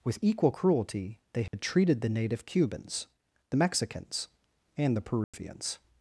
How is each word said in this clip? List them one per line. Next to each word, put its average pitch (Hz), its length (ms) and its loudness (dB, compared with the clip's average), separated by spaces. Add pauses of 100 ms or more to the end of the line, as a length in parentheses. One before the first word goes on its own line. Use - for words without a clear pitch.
With 123 180 -2
equal 208 300 4
cruelty 113 680 0 (140)
they 120 100 0
had 101 180 -8
treated 175 400 4
the 113 80 0
native 113 360 -2
Cubans, - 640 -2 (440)
the 135 60 2
Mexicans, - 760 -2 (480)
and 139 180 2
the 107 60 0
Peruvians. - 800 -6 (220)